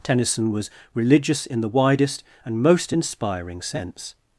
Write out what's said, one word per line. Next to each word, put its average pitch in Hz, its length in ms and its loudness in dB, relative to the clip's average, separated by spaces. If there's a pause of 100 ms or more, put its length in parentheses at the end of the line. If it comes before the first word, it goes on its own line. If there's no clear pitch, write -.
Tennyson 117 480 0
was 104 180 -4 (240)
religious 139 520 2
in 117 160 -4
the 113 80 -2
widest 135 540 2 (200)
and 113 180 -4
most 165 300 4
inspiring 90 680 -4
sense. - 520 -10 (240)